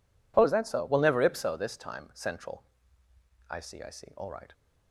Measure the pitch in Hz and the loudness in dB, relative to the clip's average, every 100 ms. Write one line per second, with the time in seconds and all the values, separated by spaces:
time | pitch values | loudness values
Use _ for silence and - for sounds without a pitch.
0 | _ _ _ - 165 202 220 - - 139 | _ _ _ 4 6 4 -2 -6 0 4
1 | 151 123 156 160 107 80 110 - - 60 | 4 6 4 2 -4 -2 -6 -6 -12 -12
2 | - - - 87 - - _ _ _ _ | -14 -8 -8 -8 -12 -14 _ _ _ _
3 | _ _ _ _ _ 85 - 76 - - | _ _ _ _ _ -12 -12 -14 -16 -16
4 | - - 98 71 - _ _ _ _ | -20 -14 -12 -12 -18 _ _ _ _